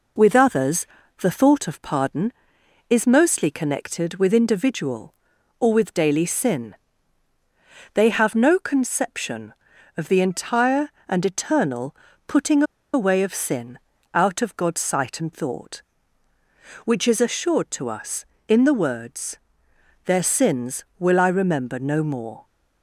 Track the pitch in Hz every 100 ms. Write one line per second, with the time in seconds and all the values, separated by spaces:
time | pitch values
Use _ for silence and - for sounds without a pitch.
0 | _ - 208 247 269 139 131 170 - -
1 | _ _ 185 - 269 285 - - - 147
2 | 135 139 214 _ _ _ _ _ _ 233
3 | 247 262 339 - 160 - 151 143 - -
4 | 170 185 190 226 233 208 262 - 151 117
5 | - _ _ _ _ _ 233 220 214 -
6 | 156 147 170 - 254 151 113 - _ _
7 | _ _ _ _ _ _ _ - - -
8 | 226 208 214 220 262 370 - 277 247 -
9 | 262 - - 113 110 _ _ _ _ -
10 | 156 190 190 180 - 233 247 269 294 _
11 | - 185 185 - - 311 165 120 131 _
12 | _ _ - 294 - 294 294 _ _ 277
13 | 190 190 190 - - 135 117 123 _ _
14 | _ 175 190 - 233 - 170 170 - 147
15 | 127 - 160 - 143 - - - _ _
16 | _ _ _ _ _ _ - - - 233
17 | 247 220 233 - 349 302 165 - 127 107
18 | - - - _ - 220 262 262 151 117
19 | 120 - - - _ _ _ _ _ _
20 | - 185 170 - 247 131 123 - - _
21 | 180 180 185 180 190 151 127 127 135 151
22 | 156 131 113 110 _ _ _ _